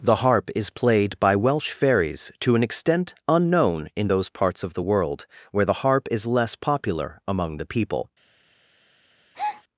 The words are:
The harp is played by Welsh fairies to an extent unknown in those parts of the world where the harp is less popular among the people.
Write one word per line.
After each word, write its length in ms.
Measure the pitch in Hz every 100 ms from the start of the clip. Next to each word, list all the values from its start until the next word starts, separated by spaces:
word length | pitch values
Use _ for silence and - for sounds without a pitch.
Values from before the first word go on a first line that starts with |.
The 220 | 120 107
harp 240 | 127 113 -
is 160 | - 101
played 440 | - 120 110 101 -
by 160 | 98
Welsh 340 | 101 117 151 -
fairies 640 | - 139 117 80 - - -
to 160 | 127
an 80 | 117
extent 500 | 117 - - 170 180 - -
unknown 600 | 165 170 175 113 82 78
in 120 | -
those 240 | 104 95 95
parts 340 | - 92 -
of 100 | 92
the 80 | 92
world 460 | 90 101 80 71 - - -
where 160 | 101 95
the 160 | 98
harp 260 | 135 135 -
is 160 | 110 113
less 280 | 120 117
popular 680 | - - 143 110 80 73 80 -
among 300 | 95 85 76
the 100 | 78
people. 440 | 117 101 65 - _ _ _ _ _ _ _ _ _ _ _ _ - 831 807 _